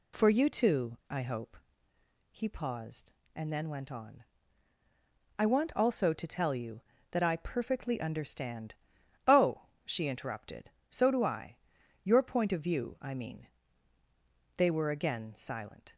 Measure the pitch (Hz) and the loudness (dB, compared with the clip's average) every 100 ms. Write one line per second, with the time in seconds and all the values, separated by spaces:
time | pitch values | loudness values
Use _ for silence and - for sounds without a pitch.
0 | _ - 214 220 285 - 220 143 117 117 | _ 4 4 6 4 4 4 4 0 -8
1 | _ 139 123 113 117 - _ _ _ _ | _ -6 -4 -4 -6 -16 _ _ _ _
2 | _ _ _ - 220 - 143 120 113 - | _ _ _ -6 -6 -4 -4 -4 -8 -12
3 | - _ _ - 156 151 156 143 135 127 | -14 _ _ -8 -4 -4 -4 -6 -8 -10
4 | 110 113 - _ _ _ _ _ _ _ | -12 -18 -20 _ _ _ _ _ _ _
5 | _ _ _ - 214 262 330 - 226 - | _ _ _ -2 2 2 0 2 2 4
6 | 180 160 160 - 165 131 117 110 _ _ | 0 0 -6 -2 0 0 -6 -10 _ _
7 | _ 175 170 165 - 240 233 262 - 240 | _ -2 0 -2 -4 -6 -2 -4 -2 -2
8 | 160 156 143 - 127 117 110 - _ _ | -2 -4 -4 -6 -6 -6 -10 -14 _ _
9 | _ _ - 277 156 - - _ - - | _ _ 6 8 6 0 -16 _ -6 -4
10 | 147 123 135 110 - 58 - _ _ - | -2 -4 -6 -8 -10 -14 -14 _ _ 2
11 | 254 254 190 110 - - _ _ _ _ | 4 4 0 -2 -10 -20 _ _ _ _
12 | 185 240 262 247 214 175 156 156 117 - | 4 4 4 0 0 0 0 -2 -2 -8
13 | 135 135 110 - - _ _ _ _ _ | -8 -8 -8 -12 -18 _ _ _ _ _
14 | _ _ _ _ _ - 175 160 151 147 | _ _ _ _ _ 0 2 2 0 0
15 | 156 120 110 110 - 117 104 - - | -2 -2 -8 -8 -6 -6 -8 -14 -20